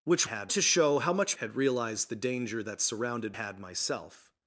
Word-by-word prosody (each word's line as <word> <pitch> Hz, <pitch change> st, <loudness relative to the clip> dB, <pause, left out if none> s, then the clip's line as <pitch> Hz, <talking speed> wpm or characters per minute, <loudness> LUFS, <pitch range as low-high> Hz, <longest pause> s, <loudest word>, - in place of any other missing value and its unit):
Which 175 Hz, +2 st, +4 dB
had -, -, -4 dB
to 205 Hz, -4 st, +3 dB
show 150 Hz, -6 st, +6 dB
how 175 Hz, -, +1 dB
much 200 Hz, +1 st, +1 dB
had 110 Hz, -1 st, -7 dB
realized 120 Hz, -5 st, 0 dB
the 115 Hz, -, -7 dB
danger 120 Hz, -1 st, -3 dB
that 105 Hz, -1 st, -9 dB
surrounded 115 Hz, -2 st, -1 dB
had 100 Hz, -1 st, -8 dB
myself. 90 Hz, -3 st, -6 dB
120 Hz, 190 wpm, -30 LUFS, 110-145 Hz, -, show